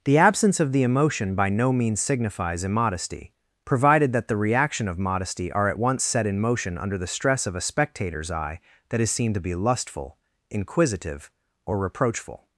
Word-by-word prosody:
The 140 +1 +5
absence 200 +1 +6
of 155 -5 +2
the 135 0 +3
emotion 125 -6 +1
by 100 0 +2
no 120 +6 +2
means 115 -5 +1
signifies 100 -10 -2
immodesty, 105 -1 -2 0.3
provided 145 0 +5
that 120 -2 -1
the 115 - 0
reaction 115 +3 +1
of 90 -3 -6
modesty 95 -2 -3
are 100 0 +2
at 100 - -3
once 125 +4 +1
set 115 -3 +1
in 100 -1 -1
motion 110 -5 -1
under 100 +2 -4
the 90 - -6
stress 135 +8 0
of 105 -3 -5
a 90 - -5
spectator's 90 - -2
eye 80 -1 -6 0.3
that 115 - -1
is 110 -4 +2
seen 115 -1 0
to 105 - -4
be 90 -1 -5
lustful, 115 +5 -3 0.3
inquisitive, 95 - -2 0.3
or 105 - -2
reproachful. 95 -2 -3
105 Hz, 180 wpm, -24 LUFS, 95-130 Hz, 0.3 s, absence